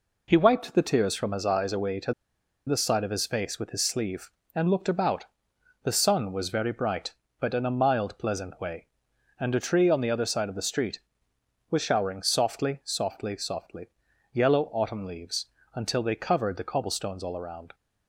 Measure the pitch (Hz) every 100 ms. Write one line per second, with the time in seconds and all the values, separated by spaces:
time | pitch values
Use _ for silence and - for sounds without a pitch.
0 | _ _ - 165 202 247 - - - 131
1 | 98 - 104 101 101 95 98 101 98 95
2 | - - _ _ _ _ - 143 - 110
3 | 104 101 - 117 101 - 110 101 - 127
4 | 104 92 - _ _ 160 170 190 185 180
5 | 180 95 - _ _ _ _ _ - -
6 | - 202 101 95 92 110 113 113 117 87
7 | - _ _ _ 120 123 127 123 131 127
8 | 101 - 113 98 92 - 90 82 _ _
9 | _ _ _ _ 123 123 - 175 180 147
10 | 117 117 113 120 104 98 - - 110 -
11 | _ _ _ _ _ _ _ 160 - 117
12 | 98 95 - - 117 - 135 139 - -
13 | 98 - 107 101 - 95 - 87 90 _
14 | _ _ _ 120 127 143 151 113 104 110
15 | 95 85 85 - - _ _ - 113 127
16 | 113 110 - 170 107 92 - 139 95 -
17 | 101 92 92 87 87 85 85 - _ _